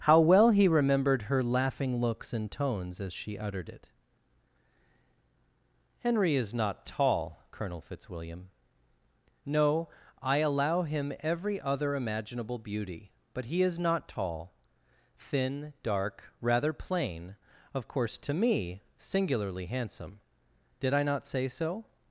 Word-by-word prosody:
How 155 +2 +10
well 185 +8 +9
he 200 -3 +7
remembered 140 -5 +4
her 130 +4 +1
laughing 125 0 0
looks 120 0 -2
and 110 -2 -2
tones 100 -10 -3
as 95 -3 -5
she 105 +3 -6
uttered 100 -5 -5
it: - - -16 2.1
"Henry 215 -9 +3
is 120 -5 0
not 105 -5 -2
tall, - - 0
Colonel 90 -6 -6
Fitzwilliam, 85 +5 -11 1.0
no, 150 +2 +2 0.3
I 135 +1 +2
allow 150 +3 +2
him 145 -4 -2
every 170 +6 -1
other 140 +1 0
imaginable 115 -1 -3
beauty, 105 -4 -7 0.2
but 130 - -4
he 170 +9 0
is 185 -2 +2
not 170 -2 0
tall; 85 -4 -5 0.6
thin, 140 +2 -3
dark, 100 -2 -3
rather 120 +6 +3
plain; 100 - -4 0.4
of 135 -4 -5
course, 120 -5 -1
to 145 - -4
me, 105 - +1 0.2
singularly 105 - -1
handsome; 110 -4 -6 0.6
did 135 +1 +2
I 145 - +4
not 145 -1 -1
say 130 -1 -1
so? 170 - -4
130 Hz, 130 wpm, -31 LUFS, 105-150 Hz, 2.1 s, How